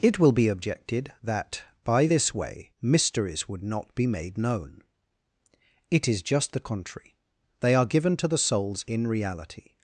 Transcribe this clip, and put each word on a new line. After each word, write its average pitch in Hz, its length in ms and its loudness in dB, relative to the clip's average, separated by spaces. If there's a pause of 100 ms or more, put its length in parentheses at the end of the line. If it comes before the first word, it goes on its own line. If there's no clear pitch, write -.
It 220 160 4
will 160 140 8
be 117 160 4
objected 104 720 -6
that, 110 440 -6 (180)
by 127 240 4
this 160 300 2
way, - 380 -8 (100)
mysteries 117 680 0
would 95 160 -10
not 107 320 -6
be 127 120 0
made 92 300 -4
known. 110 460 -4 (1040)
It 160 200 2
is 104 120 0
just - 300 0
the - 80 -6
contrary; - 560 -10 (460)
they 123 120 4
are 127 120 4
given 156 320 2
to 175 100 -2
the 160 100 0
souls 101 500 -2
in 113 200 -2
reality. 98 640 -6 (120)